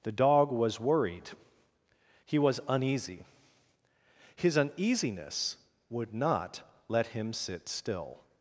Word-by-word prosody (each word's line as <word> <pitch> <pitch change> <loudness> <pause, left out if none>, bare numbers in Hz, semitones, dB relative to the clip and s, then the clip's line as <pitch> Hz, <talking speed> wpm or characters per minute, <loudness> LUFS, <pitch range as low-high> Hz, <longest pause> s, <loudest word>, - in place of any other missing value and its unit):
The 110 - -5
dog 145 +5 +6
was 115 -2 0
worried. 115 - 0 0.9
He 150 - +1
was 140 -3 +3
uneasy. 130 -8 -1 1.1
His 175 -3 +2
uneasiness 145 - 0 0.3
would 115 -1 -6
not 110 - -1 0.3
let 115 +1 +2
him 115 -1 -6
sit 95 -8 -6
still. - - -6
120 Hz, 105 wpm, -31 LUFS, 110-145 Hz, 1.1 s, dog